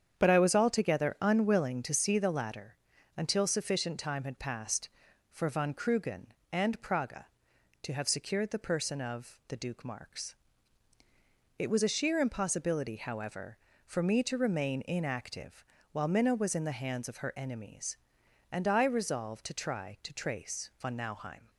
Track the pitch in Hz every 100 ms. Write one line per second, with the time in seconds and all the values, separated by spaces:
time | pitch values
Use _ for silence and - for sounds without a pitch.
0 | _ _ 180 180 180 208 233 - 196 151
1 | 147 - 196 220 208 202 135 127 120 143
2 | - 208 190 156 110 107 104 _ _ _
3 | _ - 160 196 202 214 - 190 170 147
4 | 156 139 135 127 139 117 107 - - _
5 | - _ _ - 165 156 147 143 - 233
6 | 135 90 - _ _ 170 208 220 - 175
7 | 131 - - _ _ _ _ _ - 127
8 | 143 143 - 196 214 214 - 165 - 139
9 | 120 120 120 - - 123 123 113 127 104
10 | - - - - _ _ _ _ _ _
11 | _ _ _ _ _ - 131 220 208 -
12 | 302 330 254 - 190 175 170 156 123 110
13 | - 110 107 95 95 107 _ _ _ 180
14 | 175 226 247 254 247 165 139 135 - 175
15 | 156 127 - - - - _ _ _ 151
16 | 151 196 247 240 202 170 156 123 131 127
17 | 120 - 135 - 131 117 104 - - -
18 | _ _ _ _ _ 180 185 208 269 240
19 | 202 131 110 110 - 151 - 117 95 101
20 | - - - 104 - - - _ 131 120
21 | 117 104 98 65 -